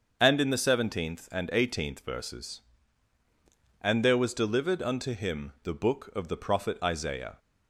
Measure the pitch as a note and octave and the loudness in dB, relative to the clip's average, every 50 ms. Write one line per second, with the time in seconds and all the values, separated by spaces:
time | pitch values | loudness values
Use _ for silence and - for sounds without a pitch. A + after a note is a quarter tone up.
0 | _ _ _ _ A#2+ C3 C#3+ C#3+ C#3+ C3+ C3 - - C3+ C3 A#2 A#2 G#2 - F2+ | _ _ _ _ 6 6 6 6 2 2 2 2 2 2 2 2 2 -2 -2 -2
1 | E2 D#2+ E2 - - - - F#2 F2+ - - A#2 B2+ B2 - - D#2 D2 C2+ - | -4 -4 -6 -10 -12 -8 -6 -4 -4 0 2 2 2 2 0 -4 -4 -4 -6 -8
2 | _ - B1+ B1 - - - B1 - - - - _ _ _ _ _ _ _ _ | _ -8 -6 -6 -8 -10 -12 -12 -12 -12 -14 -16 _ _ _ _ _ _ _ _
3 | _ _ _ _ _ _ _ _ _ _ _ _ _ _ _ _ - G2+ A2 A2+ | _ _ _ _ _ _ _ _ _ _ _ _ _ _ _ _ 0 2 2 4
4 | A2+ B2+ B2+ B2 B2 A#2 - - A2+ G#2 A2 B2+ C#3+ F3 F#3 E3+ E3+ - C3 B2 | 6 6 6 6 4 0 2 0 0 2 2 0 2 0 -2 -2 -2 -4 -4 -2
5 | - C3+ A#2+ F2+ G#2 F#2+ E2 D2 C#2+ C#2+ - _ _ F2+ E2 D2 G2 A2+ C#3 C3+ | -4 -6 -6 -2 -2 -4 -2 -4 -6 -10 -14 _ _ -6 -6 2 2 2 2 0
6 | - - - G#2+ F2 D#2 - - - - G2+ F#2+ - A2+ F#2+ - F2 F2 E2+ D2+ | -6 -8 -8 -8 -4 -4 -6 -6 0 0 0 0 0 -4 -4 -2 -2 -2 -2 -2
7 | D#2+ D2+ C2+ B1+ B1 G#1 - _ _ _ _ _ _ | -4 -6 -6 -6 -8 -10 -14 _ _ _ _ _ _